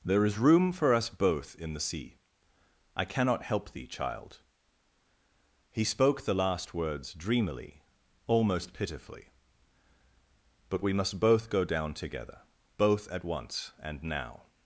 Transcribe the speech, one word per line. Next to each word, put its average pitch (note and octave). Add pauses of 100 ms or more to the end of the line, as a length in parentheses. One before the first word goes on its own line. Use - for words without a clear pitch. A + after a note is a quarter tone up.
"There G2
is G#2
room E3
for D3+
us A#2
both E2
in D#2+
the D2+
sea. C#2+ (800)
I -
cannot B2+
help -
thee, B1+
child" - (1300)
he A2+
spoke C3
the G#2
last F#2
words D#2
dreamily, F2 (460)
almost A2
pitifully - (1400)
"but F#2
we G2+
must G2
both A2+
go F#2+
down D#2+
together C#2 (380)
both G#2
at F2+
once D#2
and D2
now!" D2 (220)